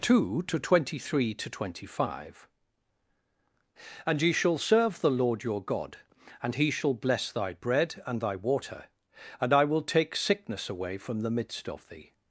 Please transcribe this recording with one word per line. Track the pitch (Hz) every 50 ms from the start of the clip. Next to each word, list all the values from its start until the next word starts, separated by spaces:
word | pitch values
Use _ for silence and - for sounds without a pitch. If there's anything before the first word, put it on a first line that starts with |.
Two | - - 247 233 127 87 104 151 180
to | - -
twenty | 151 - - 180 175 143 - - 131
three | - - - 143 123 113 107
to | - - 120
twenty | - - 110 95 87 - - - - - 139 92
five | 67 69 76 78 - - - _ _ _ _ _ _ _ _ _ _ _ _ _ _ _ _ _ _ _ _ _ _ _ _ _ _ - - - - - -
And | 165 160 143
ye | 156 170
shall | 160 - - 175 170
serve | 143 - - 220 226 233 226 180 -
the | - 151
LORD | 131 123 127 123 117 104 -
your | 117 104 101 92
God, | - 123 95 73 - - - - _ _ _ - - - -
and | - 123 120
he | 127 151 143
shall | 135 - - 143 127
bless | 110 - 127 123 104 - -
thy | - 117 101 95 87
bread, | _ - 120 123 139 170 160 - - -
and | 139 120 113
thy | 113 104 98
water; | 92 92 120 139 131 - - - - - _ _ _ _ _ _ - - - - -
and | 127 123 143
I | 143 147
will | 147 151 160 151
take | - - 160 160 - -
sickness | - - - 202 202 _ - 107 92 - -
away | 98 90 90 87 95
from | 98 - - 113 110
the | 110 117
midst | 117 117 110 - - - - -
of | 76 - -
thee. | - - 78 76 _ _ _ _ _